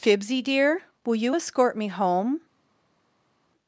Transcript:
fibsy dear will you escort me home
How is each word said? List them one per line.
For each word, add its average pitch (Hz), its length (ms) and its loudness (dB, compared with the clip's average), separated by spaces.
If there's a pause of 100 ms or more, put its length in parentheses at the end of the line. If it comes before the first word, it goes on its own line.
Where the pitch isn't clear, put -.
fibsy 208 400 2
dear 277 400 0 (240)
will 233 80 0
you 233 240 0
escort 262 420 0
me 214 120 -4
home 190 520 -2 (1300)